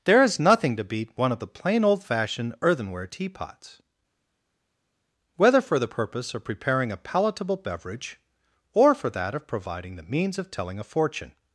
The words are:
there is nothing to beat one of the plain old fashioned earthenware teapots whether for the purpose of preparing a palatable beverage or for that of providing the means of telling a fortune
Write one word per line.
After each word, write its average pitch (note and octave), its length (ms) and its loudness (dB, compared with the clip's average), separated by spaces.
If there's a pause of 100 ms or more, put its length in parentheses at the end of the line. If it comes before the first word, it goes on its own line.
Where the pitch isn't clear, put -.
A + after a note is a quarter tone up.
there A#3 180 8
is A#3 160 2
nothing D#3 380 4
to A2 60 -6
beat A2 320 -6
one B2+ 160 0
of A#2 100 -4
the G2 60 -6
plain G#3+ 380 -2
old G3+ 180 4
fashioned A2+ 600 -4
earthenware G2+ 440 0
teapots - 760 -12 (1600)
whether B3 240 6
for C#3+ 180 0
the A#2 80 0
purpose A#2 480 -6
of A2+ 100 -8
preparing B2+ 480 -2
a F#2+ 60 -8
palatable G3 600 -2
beverage F#2+ 640 -10 (540)
or C4+ 220 6
for - 160 -6
that F#2+ 240 -6
of D3 100 -8
providing F2+ 520 -8
the E2 60 -16
means F3 360 -4
of F#3 100 -10
telling F#2+ 300 -8
a G#2+ 40 -8
fortune D3 520 -4 (180)